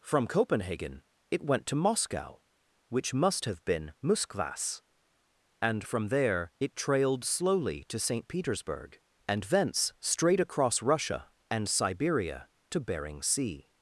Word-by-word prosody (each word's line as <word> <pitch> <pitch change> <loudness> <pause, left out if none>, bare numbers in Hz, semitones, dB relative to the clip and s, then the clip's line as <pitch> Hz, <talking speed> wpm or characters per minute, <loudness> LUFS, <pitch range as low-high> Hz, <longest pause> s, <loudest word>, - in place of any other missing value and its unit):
From - - +1
Copenhagen 70 -1 -1 0.3
it - - -1
went - - +1
to 140 - -1
Moscow 205 +8 +1 0.5
which 130 +2 -1
must 180 +4 +3
have 95 -7 -6
been 75 -1 -1
Muskvas, - - -1 0.8
and 110 -3 +1
from 110 0 -3
there 100 -11 +1
it 140 - -3
trailed 135 -2 +2
slowly 180 +8 +1
to 115 - -4
Saint 115 +2 0
Petersburg 180 +1 -5 0.3
and 100 0 0
thence - - +3
straight 175 +3 +4
across 135 -10 +2
Russia 145 +4 +1 0.2
and 110 -2 -1
Siberia 95 -1 +1 0.2
to - - -1
Bering 75 -1 -6
Sea. - - 0
125 Hz, 130 wpm, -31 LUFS, 100-150 Hz, 0.8 s, straight